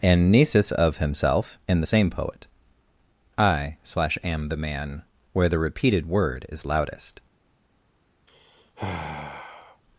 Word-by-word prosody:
And 90 0 +5
Nisus 115 -5 +6
of 80 -3 +2
himself, 70 -2 0
in 90 -3 +3
the 80 - +1
same 105 +2 +5
poet," - - -8 0.9
I, 70 +2 +1
slash - - 0
am 80 -4 -4
the 80 - -4
man;" 75 0 -7 0.3
where 90 -2 +2
the 85 -1 0
repeated 85 - 0
word 85 -8 -1
is - - -8
loudest. 75 +1 -2
80 Hz, 115 wpm, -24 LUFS, 75-90 Hz, 0.9 s, Nisus